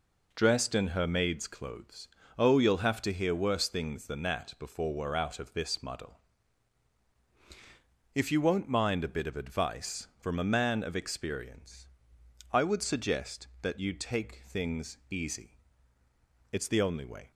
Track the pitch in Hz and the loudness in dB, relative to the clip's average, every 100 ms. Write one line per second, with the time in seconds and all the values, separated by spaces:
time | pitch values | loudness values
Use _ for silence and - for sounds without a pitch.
0 | _ _ _ - 110 120 - 110 98 90 | _ _ _ 4 6 6 2 0 2 0
1 | 87 90 87 85 - - 67 58 - - | 2 2 2 0 -8 -10 -10 -10 -14 -20
2 | - _ - - 120 135 117 92 113 113 | -20 _ -18 4 6 8 8 6 2 0
3 | 104 90 92 85 101 98 - 92 78 71 | -4 0 0 2 2 2 0 -2 -4 -6
4 | - 73 90 73 - - 73 - 80 73 | -8 -4 -2 -4 -6 -14 -12 -4 -4 -2
5 | 71 78 76 - 69 85 78 - 65 64 | -2 -2 -2 -6 -8 -6 -4 -6 -6 -10
6 | - - _ _ _ _ _ _ _ _ | -14 -20 _ _ _ _ _ _ _ _
7 | _ _ _ _ - - - - _ _ | _ _ _ _ -20 -20 -20 -20 _ _
8 | _ 139 135 151 156 190 - 120 107 92 | _ -2 2 4 4 2 2 2 4 2
9 | 80 82 73 71 67 - 76 58 - - | 0 -2 -4 -6 -6 -2 -2 -2 -10 -10
10 | - _ 92 87 95 113 120 113 87 90 | -12 _ -4 0 2 2 2 0 -2 -6
11 | - - 80 69 62 - - - - - | -6 -8 -6 -6 -10 -16 -20 -20 -20 -20
12 | _ - - - - 123 160 202 - 135 | _ -20 -20 -20 0 2 2 0 0 -2
13 | 110 73 64 - - - 92 - 98 90 | 0 -2 -2 -14 -18 -6 -4 -2 -4 -4
14 | - 120 110 - - 98 87 82 76 - | -4 -4 -4 -14 -8 -4 -2 -2 -6 -14
15 | _ 95 78 - 55 _ _ _ _ _ | _ -6 -4 -6 -12 _ _ _ _ _
16 | _ _ _ _ _ 98 - 110 98 80 | _ _ _ _ _ -6 0 2 2 0
17 | 65 55 - | -8 -14 -16